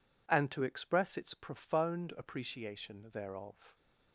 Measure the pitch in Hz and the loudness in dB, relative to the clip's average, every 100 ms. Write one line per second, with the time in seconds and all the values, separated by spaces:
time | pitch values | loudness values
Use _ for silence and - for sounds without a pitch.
0 | _ _ - 156 143 - 131 - - 175 | _ _ 4 6 6 2 -2 -2 4 4
1 | 190 - - - - - - 160 165 170 | 4 -4 -6 -10 -8 -10 2 2 4 0
2 | 175 - - 139 120 127 110 101 - 101 | -4 -8 -6 -4 -4 -6 -6 -6 -10 -12
3 | 110 110 98 95 101 - - _ _ _ | -8 -6 -4 -6 -8 -14 -20 _ _ _
4 | _ | _